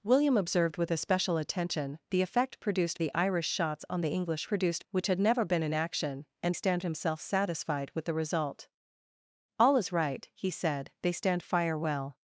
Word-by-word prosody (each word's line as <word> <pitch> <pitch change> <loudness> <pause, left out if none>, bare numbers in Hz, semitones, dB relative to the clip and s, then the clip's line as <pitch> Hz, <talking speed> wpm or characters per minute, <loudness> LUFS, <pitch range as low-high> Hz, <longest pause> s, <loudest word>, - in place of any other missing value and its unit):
William 265 +5 +5
observed 170 -5 +2
with 170 -1 0
especial 180 +1 +1
attention 155 -3 -2
the 185 -1 +3
effect 245 +8 0
produced 180 -6 0
the 160 -4 -1
Irish 175 -1 +1
shots 155 -4 -1
on 180 - -2
the 155 -2 0
English 170 -4 -2
produced 185 -4 0
which 185 -2 -1
had 185 -2 +2
never 230 +3 +4
been 170 -3 +1
in 155 -1 -1
action, 155 -3 -2 0.2
and 175 0 0
stand 180 0 0
himself 160 -2 -2
satisfied 165 -7 -1
with 160 - -4
the 165 - -1
result. 155 -2 -2 0.9
"All 265 +4 +8
is 205 -8 +1
right," 155 -6 -1
he 190 - -3
said; 150 -6 -2
"they 175 - +2
stand 180 0 0
fire 170 -3 0
well." 145 -4 -3
170 Hz, 180 wpm, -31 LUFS, 155-185 Hz, 0.9 s, All